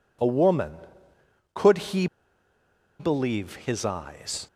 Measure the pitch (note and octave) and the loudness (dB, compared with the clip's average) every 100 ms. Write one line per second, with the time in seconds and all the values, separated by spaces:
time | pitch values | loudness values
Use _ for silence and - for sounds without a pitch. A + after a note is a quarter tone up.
0 | _ _ B2 B2+ F#3 E3 D#2+ D#2+ - - | _ _ 0 4 4 2 -4 -10 -20 -20
1 | _ _ _ _ _ - G3+ F#3 - F#3+ | _ _ _ _ _ 4 6 6 0 -2
2 | F3+ _ _ _ _ _ _ _ _ - | -2 _ _ _ _ _ _ _ _ -6
3 | E3+ C#3+ B2+ A2 F2 - - A2 G#2+ F2+ | -2 0 0 -2 -4 -8 -6 -2 -4 -6
4 | D2 D2 - - - | -10 -14 -10 -10 -10